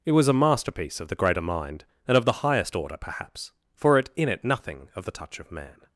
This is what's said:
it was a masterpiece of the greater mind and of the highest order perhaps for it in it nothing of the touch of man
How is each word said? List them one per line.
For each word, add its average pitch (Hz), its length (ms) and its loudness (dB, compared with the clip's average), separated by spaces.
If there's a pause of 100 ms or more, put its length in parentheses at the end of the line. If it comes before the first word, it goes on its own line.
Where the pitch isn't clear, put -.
it 156 100 0
was 151 140 6
a 135 60 4
masterpiece 131 640 0
of 80 100 -10
the - 60 -4
greater 90 280 2
mind 80 420 -6 (220)
and 127 100 4
of 123 60 4
the 117 160 0
highest 131 360 0
order 78 200 -4
perhaps - 560 -12 (240)
for 147 240 4
it 131 160 0
in 160 140 0
it 98 160 -4
nothing 80 500 -4
of 95 120 -8
the - 40 -4
touch - 300 -14
of - 100 -18
man 73 260 -12 (200)